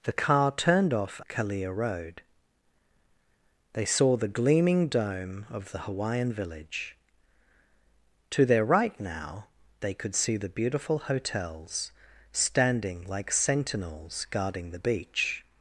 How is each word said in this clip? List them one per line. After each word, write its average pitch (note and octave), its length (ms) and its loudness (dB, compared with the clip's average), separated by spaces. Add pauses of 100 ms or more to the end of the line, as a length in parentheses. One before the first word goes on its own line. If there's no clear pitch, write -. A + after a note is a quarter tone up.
The B2 100 -2
car C#3+ 380 4
turned E3+ 440 4
off G2+ 340 -4
Kalia G2 460 -4
Road. F2+ 480 -4 (1500)
They A2 120 -2
saw C3 300 4
the A2 140 -2
gleaming E3 580 4
dome G2 640 -2
of G2+ 220 -10
the F#2 60 -8
Hawaiian A2 520 -2
Village. E2 680 -8 (1300)
To C#3 140 6
their A2+ 200 6
right G3+ 360 2
now, E2 460 -8 (340)
they G2+ 120 -4
could G2 220 -6
see A2+ 220 0
the G2+ 120 -4
beautiful C3+ 500 -2
hotels F2 920 -6 (400)
standing G#2 800 2
like G2 240 -6
sentinels F2+ 1000 -2
guarding F#2+ 400 -2
the E2+ 80 -10
beach. - 680 -2 (160)